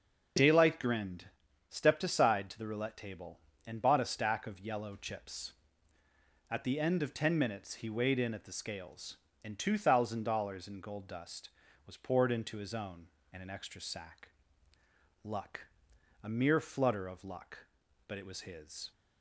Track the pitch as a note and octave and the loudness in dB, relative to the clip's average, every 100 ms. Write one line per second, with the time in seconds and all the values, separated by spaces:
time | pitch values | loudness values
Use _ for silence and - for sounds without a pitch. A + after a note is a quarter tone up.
0 | _ _ _ - C#3 D#3+ D#3+ - B2 A#2 | _ _ _ 6 8 10 8 4 0 0
1 | G2 F2 - _ _ _ _ - D3+ D#3 | -2 -8 -14 _ _ _ _ 4 4 4
2 | F3+ - B2+ G#2 G2 - A2 G#2+ A2 - | -2 4 6 6 -2 -8 -6 -4 -6 -6
3 | G2+ F2+ F2 - _ _ - A2 B2 D3 | -12 -10 -12 -16 _ _ -12 0 4 4
4 | B2 - A2 A2 - F#2 G#2 G#2+ G#2 G2+ | 2 0 0 0 -4 -10 -6 -6 -6 -8
5 | - G#2 - - - - _ _ _ _ | -10 -10 -10 -12 -12 -16 _ _ _ _
6 | _ _ _ _ _ A2+ C3 C#3+ D#3 F3+ | _ _ _ _ _ -4 -2 0 0 0
7 | C#3 - D#3 E3 B2 G2 - - A2+ G#2+ | -2 0 0 2 0 -2 -10 -10 -6 0
8 | B2+ B2+ A#2+ G#2+ - - - G#2 E2 D2 | 2 2 0 -2 -10 -10 -8 -8 -10 -14
9 | - - _ _ A2 G#2 - G#3+ D#3+ B2+ | -16 -16 _ _ -12 -4 -2 2 6 6
10 | A#2 A2+ A2 A2 G2+ F#2+ F#2+ G2+ G2 G#2 | 4 -2 0 0 -2 -6 -10 -12 -10 -10
11 | F#2+ F2+ E2+ - - _ _ _ - - | -10 -12 -12 -14 -16 _ _ _ -20 -18
12 | - B2+ B2+ A#2 G#2+ G#2+ G2+ A2+ G2+ E2+ | 2 4 6 2 -2 -8 -6 -6 -8 -12
13 | E2+ _ _ F#2 F#2 G2 - G2+ - F2+ | -20 _ _ -14 -10 -10 -12 -12 -10 -10
14 | E2 - - _ _ _ _ _ _ _ | -12 -20 -20 _ _ _ _ _ _ _
15 | _ _ G#2 G#2 - - - _ _ - | _ _ -6 -6 -6 -14 -16 _ _ -20
16 | _ _ G#2+ A2+ C3+ D#3 D#3 - C3 G#2 | _ _ -4 2 4 4 2 2 2 2
17 | F#2 F#2 F#2+ F2 - - - _ _ _ | -6 -10 -10 -12 -12 -18 -20 _ _ _
18 | - G2 F#2+ F#2 - E2 D2+ - - _ | -10 -10 -8 -12 -10 -14 -14 -14 -14 _
19 | _ _ | _ _